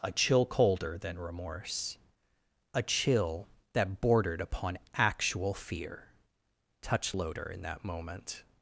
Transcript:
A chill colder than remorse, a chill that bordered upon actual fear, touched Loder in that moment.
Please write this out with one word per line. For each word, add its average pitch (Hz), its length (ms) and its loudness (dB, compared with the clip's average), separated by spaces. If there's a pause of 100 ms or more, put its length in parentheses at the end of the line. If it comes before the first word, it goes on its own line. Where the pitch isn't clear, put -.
A 95 80 -4
chill 127 340 4
colder 90 520 4
than 87 220 -6
remorse, 85 760 -6 (760)
a 123 80 2
chill 101 680 2 (260)
that 95 280 0
bordered 104 400 4
upon 90 380 -4 (160)
actual 98 580 2
fear, - 540 -8 (720)
touched - 340 -2
Loder 80 380 -6
in 90 140 -12
that 82 200 -8
moment. 85 600 -10 (180)